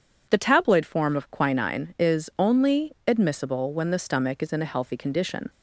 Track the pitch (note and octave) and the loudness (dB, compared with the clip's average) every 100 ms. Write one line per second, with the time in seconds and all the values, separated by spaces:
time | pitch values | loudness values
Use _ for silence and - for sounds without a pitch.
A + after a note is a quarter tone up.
0 | _ _ _ G#3 - D4 F4+ F3 D3+ E3 | _ _ _ 0 4 4 6 2 2 -2
1 | D3+ D3 - - C#3+ C3 G2 F2+ D#3+ - | 0 0 -6 -2 0 2 -2 -4 -8 0
2 | E3+ D#3+ D#3 - G3+ B3 C#4 C#4+ D4+ - | 0 0 -4 -2 2 2 2 0 -4 -4
3 | - A#3 E3+ C#3 C3+ C3 C3 D3+ E3 F3+ | -2 2 2 0 -4 -4 -4 -2 -2 -4
4 | - C#3 C3 C3 D#3 D#3 D#3 C3 B2+ B2+ | -2 -2 0 -2 -4 -4 -4 -4 -4 -6
5 | C#3 D3 - - - _ | -4 -4 -4 -6 -10 _